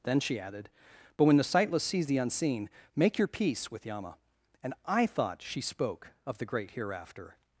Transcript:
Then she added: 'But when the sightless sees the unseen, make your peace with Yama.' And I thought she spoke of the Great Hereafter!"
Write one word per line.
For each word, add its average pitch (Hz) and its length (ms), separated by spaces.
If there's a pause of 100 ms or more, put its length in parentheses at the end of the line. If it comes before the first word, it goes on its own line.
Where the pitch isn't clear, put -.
Then 131 160
she 127 200
added: 98 300 (480)
'But 156 80
when 147 120
the 143 60
sightless 165 400
sees 175 240
the 139 100
unseen, 123 520 (260)
make 175 220
your 208 100
peace - 420
with - 160
Yama.' 101 320 (460)
And 131 100 (120)
I 226 200
thought 101 360
she - 200
spoke - 480 (160)
of 127 120
the 123 80
Great 104 260
Hereafter!" 98 680 (220)